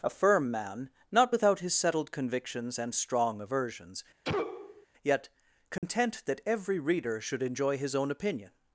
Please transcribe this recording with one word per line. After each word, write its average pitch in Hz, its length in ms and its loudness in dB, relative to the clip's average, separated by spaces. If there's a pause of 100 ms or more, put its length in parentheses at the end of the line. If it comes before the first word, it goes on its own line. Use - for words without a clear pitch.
A - 60 2
firm 185 400 4
man, 110 400 -6 (220)
not 247 220 6
without 208 280 4
his 175 160 -4
settled 160 360 0
convictions 123 680 -4
and 120 160 -4
strong 117 460 0
aversions, 104 640 -6 (960)
yet 139 260 0 (400)
"content 220 560 -2
that 165 220 -2
every 202 320 -2
reader 135 420 0
should 127 220 -4
enjoy 135 340 0
his 135 180 -4
own 139 160 2
opinion." 139 400 -4 (240)